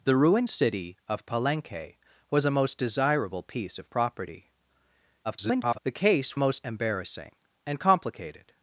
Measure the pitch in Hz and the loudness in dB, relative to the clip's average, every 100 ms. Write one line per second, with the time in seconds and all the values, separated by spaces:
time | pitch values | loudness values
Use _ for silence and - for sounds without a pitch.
0 | - 131 151 214 240 - 123 98 87 90 | 4 6 6 4 0 2 2 2 -8 -14
1 | - 107 - 117 131 156 - 87 78 _ | -6 -6 -2 -2 -2 -2 -6 -10 -12 _
2 | _ _ _ 147 143 139 135 - 120 135 | _ _ _ 2 2 2 0 0 -2 0
3 | 139 151 98 90 - 127 92 - - 123 | 2 2 0 -6 -6 -6 -6 -8 -6 -2
4 | 120 - 90 80 _ _ _ _ _ _ | -2 -4 -10 -10 _ _ _ _ _ _
5 | _ _ 110 - 98 254 185 175 135 - | _ _ -8 -4 -2 0 0 -2 -4 2
6 | 208 165 131 - 135 135 127 110 113 98 | 2 4 0 0 0 0 -6 -4 -2 -2
7 | 90 - 76 _ _ _ - 147 190 185 | -6 -10 -12 _ _ _ -10 0 2 2
8 | - - 85 - _ _ | 0 -8 -12 -14 _ _